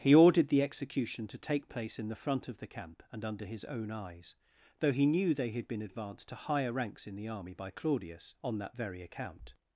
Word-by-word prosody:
He 140 Hz, +1 st, +10 dB
ordered 165 Hz, -1 st, +11 dB
the 140 Hz, -1 st, +5 dB
execution 135 Hz, -5 st, -3 dB
to -, -, -10 dB
take 145 Hz, -2 st, -2 dB
place 115 Hz, -3 st, -6 dB
in 110 Hz, -, -4 dB
the 110 Hz, -, -4 dB
front 135 Hz, +1 st, -2 dB
of 125 Hz, -5 st, -8 dB
the -, -, -9 dB
camp, 80 Hz, 0 st, -12 dB
and 110 Hz, -3 st, -9 dB
under 110 Hz, -1 st, -5 dB
his 110 Hz, +1 st, -8 dB
own 110 Hz, -6 st, -5 dB
eyes; 90 Hz, -6 st, -9 dB, 0.4 s
though 150 Hz, -, +5 dB
he 140 Hz, +2 st, +4 dB
knew 165 Hz, +2 st, +4 dB
they 125 Hz, -4 st, -1 dB
had 120 Hz, 0 st, -5 dB
been 110 Hz, -3 st, -4 dB
advanced 100 Hz, 0 st, -9 dB
to -, -, -8 dB
higher 140 Hz, -5 st, 0 dB
ranks 125 Hz, -5 st, -4 dB
in 100 Hz, -, -10 dB
the 105 Hz, +2 st, -7 dB
army 100 Hz, -5 st, -7 dB
by 95 Hz, +1 st, -8 dB
Claudius, 95 Hz, -, -3 dB
on 120 Hz, -4 st, -2 dB
that 100 Hz, +2 st, -7 dB
very 95 Hz, -7 st, -6 dB
account. 85 Hz, -, -10 dB
115 Hz, 230 wpm, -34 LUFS, 100-140 Hz, 0.4 s, ordered